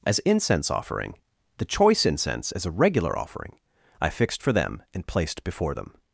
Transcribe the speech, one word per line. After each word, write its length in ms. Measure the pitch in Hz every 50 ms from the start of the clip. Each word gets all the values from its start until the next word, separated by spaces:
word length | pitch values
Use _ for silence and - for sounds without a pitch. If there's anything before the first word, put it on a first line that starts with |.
| _
As 140 | - 107 -
incense 520 | - 185 214 214 - - 107 78 71 -
offering, 420 | 62 50 - - 53 52 50 50 - _ _ _ _ _ _ _ _ -
the 60 | -
choice 420 | - - - 202 214 220 - -
incense 440 | - 73 - - - 58 60 - -
as 160 | - - 87
a 60 | 90
regular 460 | 80 92 156 202 - - 82 67 -
offering 400 | - - - - - - - - _ _ _ _ _ _ _ _ _
I 100 | - 78
fixed 320 | - - 120 - - -
for 120 | - 143 113
them 280 | 101 65 50 55 - - _ _
and 120 | 95 -
placed 380 | - - 101 82 - - - _
before 320 | - - - 87 76 67
them." 240 | 55 50 - _ _ _ _